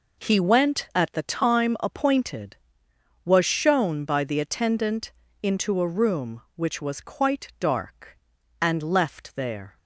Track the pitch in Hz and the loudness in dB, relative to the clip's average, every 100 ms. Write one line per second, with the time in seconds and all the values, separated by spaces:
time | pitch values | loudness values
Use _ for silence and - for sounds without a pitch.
0 | _ _ - 208 175 240 285 285 - 180 | _ _ 0 2 4 4 4 -2 -4 0
1 | 170 - - - 240 240 233 233 - - | 0 -2 -6 -2 2 2 0 -2 -4 -2
2 | 277 269 - 120 101 - _ _ _ _ | 2 2 0 -8 -10 -16 _ _ _ _
3 | _ _ 170 185 180 - 302 285 196 151 | _ _ 4 4 4 0 2 4 2 -2
4 | 147 143 143 147 147 - 226 226 214 220 | 0 -2 0 -2 -2 -2 0 0 -2 -4
5 | - _ _ _ 196 190 - 190 175 175 | -8 _ _ _ -2 -2 0 0 0 2
6 | 226 165 120 113 _ - 165 - 143 143 | 0 0 -4 -10 _ -4 -4 -2 -6 -6
7 | - - 269 277 - _ 165 123 95 _ | -12 -2 -2 0 -8 _ -2 0 -4 _
8 | - _ _ _ _ _ 165 165 151 190 | -20 _ _ _ _ _ -2 0 0 0
9 | 147 - - - 127 104 98 _ | 0 -4 -14 -8 -6 -6 -12 _